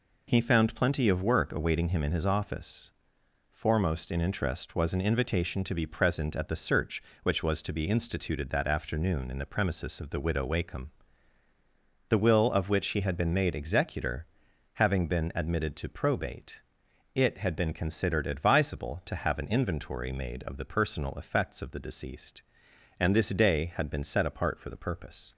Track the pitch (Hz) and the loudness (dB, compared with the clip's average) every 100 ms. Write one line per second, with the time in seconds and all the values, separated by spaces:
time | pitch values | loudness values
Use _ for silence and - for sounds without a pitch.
0 | _ _ - 117 - 117 110 - 131 143 | _ _ 2 2 6 6 6 2 0 4
1 | 117 90 98 120 71 76 82 80 85 82 | 4 4 4 2 2 0 2 2 2 0
2 | 76 85 92 101 101 - - - - _ | 0 0 2 0 -2 -8 -8 -12 -14 _
3 | _ _ _ _ _ _ 110 110 87 80 | _ _ _ _ _ _ 2 4 4 0
4 | - 85 85 - 67 65 - 90 85 92 | -2 0 0 0 -2 -2 -4 0 0 2
5 | 98 113 123 92 85 98 92 85 78 - | 2 2 2 0 0 -2 -2 -2 -4 2
6 | 90 - 76 - - 80 - 120 - - | 2 2 -2 -2 -4 -6 0 0 0 -10
7 | - - - 85 80 78 - 78 78 113 | -14 -4 -2 0 0 -2 -4 -4 0 0
8 | - 85 - 73 65 71 71 76 - 78 | 0 -6 -4 -4 -2 -2 0 -2 -2 -2
9 | 90 78 64 65 69 - 95 - 67 - | 0 0 -2 -6 -6 -2 -2 -2 -6 -6
10 | 73 73 76 69 65 82 82 69 65 _ | -6 -2 -2 -2 0 -2 -2 -8 -12 _
11 | _ _ _ _ _ _ _ _ _ _ | _ _ _ _ _ _ _ _ _ _
12 | _ 107 113 110 113 98 92 101 - 104 | _ 4 6 6 6 2 2 0 2 -2
13 | 95 87 85 92 92 78 76 107 165 - | -2 0 0 2 0 -2 0 0 0 -4
14 | 65 64 - _ _ _ _ - 107 95 | -6 -6 -10 _ _ _ _ 0 2 4
15 | 82 85 80 87 80 85 78 73 - - | 2 0 0 -2 -2 -2 -2 -4 -10 -2
16 | 147 110 69 - - - _ _ _ _ | -2 -2 -4 -8 -16 -20 _ _ _ _
17 | _ - 127 - 95 82 82 78 80 - | _ 0 0 2 -4 0 -2 -2 -4 -2
18 | 90 80 71 71 104 143 147 71 62 76 | 0 0 -2 0 4 4 2 -4 -8 -8
19 | - 98 - 67 71 117 107 78 - 65 | -8 -4 -2 -2 0 0 0 -2 -4 -6
20 | 64 65 62 62 - 67 67 - 107 - | -4 -6 -6 -6 -8 -8 -4 0 0 -2
21 | 69 76 - 110 90 - - 71 - - | -4 -6 -4 -2 -2 -8 -8 -8 -8 -8
22 | 67 62 - - _ _ _ - _ _ | -8 -10 -14 -16 _ _ _ -20 _ _
23 | 90 101 107 92 107 78 80 - 76 73 | 4 4 4 4 4 4 0 -4 -4 -2
24 | 71 - 78 - 85 - - - - 85 | 0 0 0 0 -2 -2 -10 -8 -8 -8
25 | - - - | -10 -14 -16